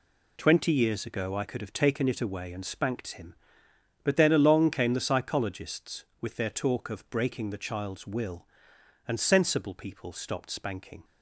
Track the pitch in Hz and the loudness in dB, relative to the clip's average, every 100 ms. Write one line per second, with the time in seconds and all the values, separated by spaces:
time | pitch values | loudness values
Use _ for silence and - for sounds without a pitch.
0 | _ _ _ - 151 170 - 143 113 104 | _ _ _ 0 6 6 6 4 2 0
1 | - 98 95 101 101 - 101 - 147 139 | -4 -4 -4 -4 -6 -8 -8 2 2 2
2 | 131 117 113 92 90 90 95 - 135 123 | -2 0 -4 -4 -8 -8 -10 -4 -4 -4
3 | - - 85 - _ _ _ _ _ _ | -10 -14 -16 -18 _ _ _ _ _ _
4 | - 143 156 156 143 156 160 147 120 123 | -2 4 6 8 6 6 4 2 0 0
5 | - 131 127 147 110 - - - - - | 0 0 2 -2 -2 -6 -12 -12 -12 -16
6 | _ _ 117 - 110 - 139 123 - 104 | _ _ -8 -4 -4 -2 -2 -2 -4 -10
7 | _ 117 123 - 107 101 - 113 104 95 | _ -2 -2 -2 -6 -6 -6 -6 -6 -8
8 | - 113 107 87 _ _ _ _ _ _ | -6 -4 -4 -6 _ _ _ _ _ _
9 | - 120 - 190 180 123 98 92 104 92 | -6 -2 4 4 4 -2 -4 -10 -12 -10
10 | 95 - - 92 - - 101 95 - 82 | -12 -12 -8 -8 -6 -8 -6 -8 -10 -20
11 | - _ | -20 _